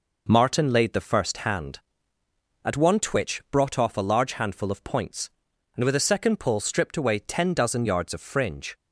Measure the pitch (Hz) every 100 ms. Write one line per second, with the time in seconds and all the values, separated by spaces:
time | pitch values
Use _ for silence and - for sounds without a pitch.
0 | _ _ - 113 127 - 147 120 113 98
1 | - 110 95 - - 98 69 69 _ _
2 | _ _ _ _ _ _ - 139 165 208
3 | - 104 92 - _ 139 135 - 113 -
4 | 98 110 131 - 107 - 98 98 - 127
5 | 95 - - _ _ _ _ - 123 139
6 | - 196 233 214 135 107 - - 160 -
7 | 127 107 - - 180 160 120 120 117 90
8 | 85 82 - 135 117 71 - - _